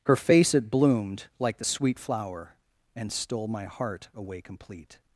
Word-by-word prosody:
Her 135 - +6
face 170 +4 +5
it 115 -6 +1
bloomed 120 -8 +1
like - - -2
the - - -8
sweet 130 -3 0
flower 90 -6 -8 0.4
And 110 -3 -9
stole 110 -3 -4
my 105 -3 -7
heart 100 -3 -8
away 95 -4 -12
complete. 95 -3 -19
110 Hz, 165 wpm, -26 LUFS, 95-130 Hz, 0.4 s, Her